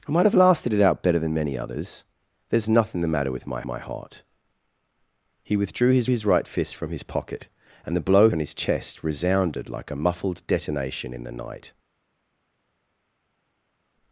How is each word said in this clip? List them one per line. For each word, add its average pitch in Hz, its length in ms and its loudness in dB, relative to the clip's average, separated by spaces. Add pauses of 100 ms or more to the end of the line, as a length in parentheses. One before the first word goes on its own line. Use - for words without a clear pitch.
I - 40 -6
might 170 140 2
have 196 100 4
lasted 185 380 6
it 104 80 4
out 92 220 4
better 85 160 4
than 78 140 -2
many 76 240 -2
others. 60 480 -6 (440)
There's 110 200 2
nothing 110 320 2
the 85 60 0
matter 73 240 -2
with 64 140 -8
my 62 180 -6
my 60 160 -8
heart." - 440 -12 (1200)
He 107 100 0
withdrew 113 380 2
his 127 180 2
his 117 180 0
right 92 220 2
fist - 280 -4
from 78 140 -8
his 82 140 -6
pocket, - 460 -8 (360)
and 80 100 -4
the 87 140 -2
blow 98 240 8
on 80 80 -2
his 76 120 -4
chest - 520 -4
resounded 80 640 0
like 57 200 -10
a 71 60 -6
muffled 87 540 -2
detonation 69 640 -4
in 60 100 -10
the 60 80 -10
night. 57 420 -12 (2500)